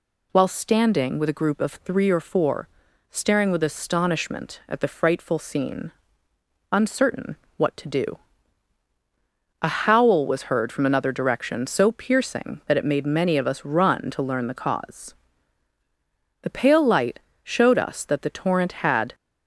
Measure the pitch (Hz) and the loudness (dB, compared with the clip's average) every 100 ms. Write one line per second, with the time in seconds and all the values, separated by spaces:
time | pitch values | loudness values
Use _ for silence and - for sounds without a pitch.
0 | _ _ _ 190 185 - - 220 226 175 | _ _ _ 2 2 -2 -2 2 2 0
1 | 131 151 151 147 156 147 143 - - 190 | -2 -2 -4 -2 -2 -2 -4 -6 -4 0
2 | 196 175 - 190 151 - - _ _ _ | 2 0 -2 0 0 -2 -8 _ _ _
3 | _ - - 208 202 175 156 - - 175 | _ -4 0 2 2 0 -2 -4 -2 0
4 | 175 160 - - - - - - 143 - | 0 -2 -4 -10 -12 -18 -12 -6 -6 0
5 | 165 170 - 160 - 147 131 - 165 _ | 0 0 -4 -4 -2 -4 -4 -6 -10 _
6 | _ _ _ _ _ _ _ 196 214 - | _ _ _ _ _ _ _ 0 0 0
7 | 262 - - - _ - 156 - 147 135 | 0 0 -12 -14 _ -2 -2 -2 -6 -4
8 | 107 - _ _ _ _ _ _ _ _ | -4 -8 _ _ _ _ _ _ _ _
9 | _ _ _ _ _ _ 160 - - 226 | _ _ _ _ _ _ -4 -2 2 4
10 | 240 175 131 135 - 123 113 - 139 135 | 6 4 2 -4 -2 -2 -2 -2 0 0
11 | 135 131 131 120 - 113 131 - 196 233 | 0 -2 -2 -2 -4 -6 -4 2 2 2
12 | - 262 - - - 143 - 143 147 143 | -2 0 0 -8 -10 -12 -2 0 2 -2
13 | 139 156 180 147 127 135 143 156 185 131 | 0 0 2 2 0 -4 -2 2 2 2
14 | 131 135 131 131 120 131 143 113 - - | -4 -4 -4 -2 -4 -4 -4 -4 -6 -18
15 | - _ _ _ _ _ _ _ _ _ | -20 _ _ _ _ _ _ _ _ _
16 | _ _ _ _ - - 262 311 277 170 | _ _ _ _ -10 2 4 6 6 2
17 | 120 - _ _ - - 240 208 - - | 0 -6 _ _ -8 4 4 4 0 -8
18 | - 147 - - 190 185 180 - 160 120 | -4 -2 -2 -4 0 0 0 -2 0 0
19 | 117 - _ _ | -2 -8 _ _